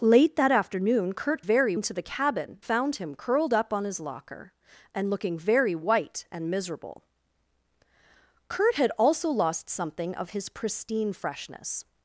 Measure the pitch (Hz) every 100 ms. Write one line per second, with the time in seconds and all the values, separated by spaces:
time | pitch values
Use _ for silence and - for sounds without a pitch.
0 | 220 233 311 - 269 240 185 190 196 247
1 | 180 196 - 311 180 233 254 185 202 180
2 | - - 285 208 143 185 - 233 277 269
3 | 165 139 - 269 320 220 220 202 202 185
4 | 151 127 - - 185 _ _ - _ 190
5 | 196 196 185 165 175 247 240 165 170 220
6 | 147 - - 165 165 190 180 156 92 -
7 | _ _ _ _ _ _ _ _ _ _
8 | _ _ _ _ _ - 427 480 247 -
9 | 240 320 330 240 165 - - - 160 -
10 | 170 - 180 202 - - 220 - - 220
11 | 214 190 160 143 - - - - - _